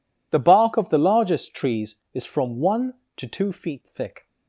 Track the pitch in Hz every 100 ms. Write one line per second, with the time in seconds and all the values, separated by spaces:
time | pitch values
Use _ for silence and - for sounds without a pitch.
0 | _ _ _ 156 127 196 226 226 185 147
1 | 165 226 196 165 - - 139 110 107 -
2 | _ 127 - 147 127 120 165 226 254 -
3 | _ - 123 - 202 - 175 139 _ -
4 | 107 - _ _